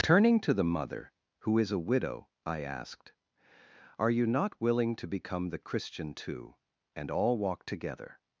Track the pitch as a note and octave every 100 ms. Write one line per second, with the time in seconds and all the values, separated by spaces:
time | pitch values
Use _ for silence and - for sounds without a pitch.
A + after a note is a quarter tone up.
0 | - F3+ A3+ A#3 - G2+ E2+ E2 C#2+ A#1
1 | - _ _ _ - A2 G2+ G2 E2 B2+
2 | D2 A#1+ - _ - D#2+ C#2+ C2 A#1 -
3 | - _ _ _ _ - - - - -
4 | A2+ A#2 A#2 B2+ G3+ - A#2 A#2+ A#2 A2+
5 | E2+ F#2+ - F2+ F2+ D#2+ - A2+ - -
6 | D#2 C#2+ - C2 A#1 - _ _ _ D2+
7 | C#2+ D#2 A2 A#2+ G2 F2 - F2+ E2 B1
8 | - - _ _